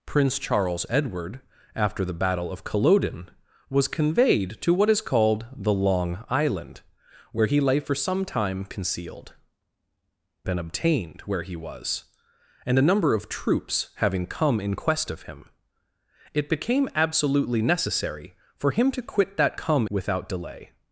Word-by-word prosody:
Prince 140 -2 +2
Charles 95 -9 0
Edward, 115 - -2 0.3
after 105 -2 -1
the 90 -1 -4
battle 90 0 -1
of 95 - -9
Culloden, 105 - +2 0.4
was 140 0 +3
conveyed 150 - +2
to 170 - +4
what 205 +4 +3
is 220 0 +5
called 110 -3 +2
the 105 -5 0
Long 95 0 0
Island, 130 - -1 0.5
where 110 0 +2
he 145 +4 +2
lay 135 0 +3
for 145 -1 -2
some 185 +8 0
time 95 - -2
concealed. 90 -3 -6 1.1
Been 90 -1 -2
obtained 85 - -1
where 95 -4 -3
he 90 -2 -8
was, 80 -1 -5 0.6
and 125 +1 +3
a 135 +4 +5
number 195 - +4
of 110 0 -3
troops - - -1
having 95 -3 0
come 140 - +1
in 100 0 -2
quest 155 - 0
of 80 - -11
him, - - -14 0.9
it 150 0 -1
became 245 - +1
absolutely 145 -7 +2
necessary 175 - 0 0.2
for - - +1
him 250 +3 +3
to 255 - -5
quit 200 -3 -1
that - - +2
come 145 -9 +1
without 95 -1 -3
delay. 90 -3 -8
115 Hz, 150 wpm, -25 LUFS, 95-155 Hz, 1.1 s, is